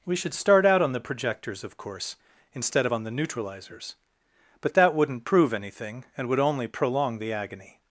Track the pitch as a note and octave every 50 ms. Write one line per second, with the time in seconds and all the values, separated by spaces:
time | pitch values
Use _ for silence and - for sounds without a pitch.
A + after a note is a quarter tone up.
0 | _ F3+ F3+ F3 - E3 B2 - - - G3+ F#3+ F#3 G3 F#3+ F#3 E3+ C#3 B2+ A#2+
1 | - - C3+ A2+ - A#2+ G#2+ - - A#2+ G2+ - - G2 - - - G2+ G2 F#2
2 | - - - _ _ _ _ _ _ _ _ C3 A#2 - - C#3+ B2+ A#2+ A#2+ A2+
3 | A2 A2 A#2 C3+ D#3 D#3+ - A#2+ G#2+ G2 G2 G2 F#2+ - - - - - - _
4 | _ _ _ _ _ _ _ _ _ _ _ _ - C#3+ - G3 F3+ F#3 D#3+ D#3
5 | D3+ C3+ C3 A#2+ - - G3 F3+ E3 B2 A2 G2+ G2+ G2 - - A#2 G#2+ A2 B2+
6 | C3 _ _ - C3 A#2+ C3 C3 C#3 D3+ D3 C3+ A#2+ A2+ - - C#3+ B2+ B2+ C#3
7 | C#3+ B2+ A#2 G#2+ A2 A2 A2 G#2 G2+ F#2+ G2+ G2 F#2+ - _ _ _ _